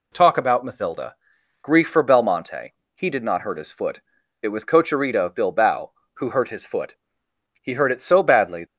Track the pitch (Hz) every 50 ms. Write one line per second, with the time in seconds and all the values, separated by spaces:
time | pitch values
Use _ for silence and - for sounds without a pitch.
0 | _ _ _ - 180 170 - 160 127 131 123 120 127 127 - - 104 87 80 76
1 | 64 58 _ _ _ _ _ _ _ _ _ _ - 131 156 165 160 - - 165
2 | 143 123 131 123 113 104 90 82 - - - 65 58 - _ _ _ _ _ _
3 | 190 185 139 131 113 113 92 90 - 107 90 76 76 - - _ 98 78 - -
4 | _ _ _ _ _ _ _ _ - 107 104 107 - - 160 165 165 - 151 135
5 | 143 135 113 104 90 87 _ - 110 92 85 113 110 101 78 - - - _ _
6 | _ _ _ - 135 117 110 135 120 - 113 95 - - - 95 71 - _ _
7 | _ _ _ _ _ _ _ _ _ _ _ _ _ 131 123 131 143 131 123 123
8 | - - 175 190 180 - 135 113 98 90 87 85 85 _ _